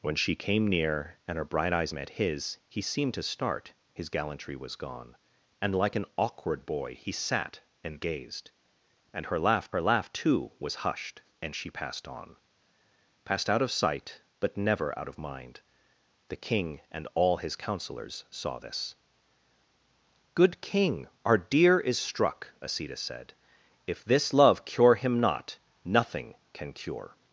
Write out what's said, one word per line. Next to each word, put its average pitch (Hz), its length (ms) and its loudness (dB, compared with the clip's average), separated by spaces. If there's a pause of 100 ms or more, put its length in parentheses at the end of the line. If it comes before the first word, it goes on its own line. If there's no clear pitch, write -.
When 76 140 -2
she 85 200 0
came 107 320 0
near, 78 500 0 (100)
and 85 100 -4
her 78 80 -4
bright 82 260 0
eyes 82 220 0
met 71 200 -8
his, 80 460 -4 (100)
He - 140 -8
seemed 139 340 -4
to 120 80 -6
start; - 500 -6 (200)
his 82 160 -10
gallantry 73 460 -6
was 65 220 -12
gone, 60 380 -12 (460)
And 95 140 0
like 98 200 2
an 104 100 -2 (120)
awkward 82 480 -2
boy 67 300 -4
he - 160 -8
sat - 480 -6 (240)
and 78 160 -8
gazed; 71 520 -8 (600)
And 82 140 -8
her 87 120 -2
laugh 98 320 2
her 90 120 -2
laugh 101 320 0
too 101 460 0
was - 240 -8
hushed, - 400 -6 (180)
and 76 140 -8
she - 160 -8
passed - 360 -10
on, - 300 -14 (880)
Passed 95 240 -2
out 110 120 2
of 127 100 0
sight - 500 -2 (200)
but - 160 -2
never 101 400 0
out 78 120 -8
of - 100 -14
mind, 67 420 -10 (680)
The - 80 -6
king 87 520 -2
and 78 260 -8
all 90 220 4
his 82 200 -8
counselors 65 720 -8
saw - 280 -6
this. - 360 -10 (1400)
"Good 175 260 6
king, 139 480 0 (160)
our 110 120 8
deer 170 440 6
is 123 180 0
struck," - 540 -2 (100)
Asita 71 340 -8
said, - 360 -12 (540)
"If - 180 -6
this 131 280 4
love 135 300 8
cure 120 320 8
him 123 240 0
not, 95 400 0 (240)
nothing 90 540 0 (160)
can 73 180 -10
cure." 53 460 -10 (160)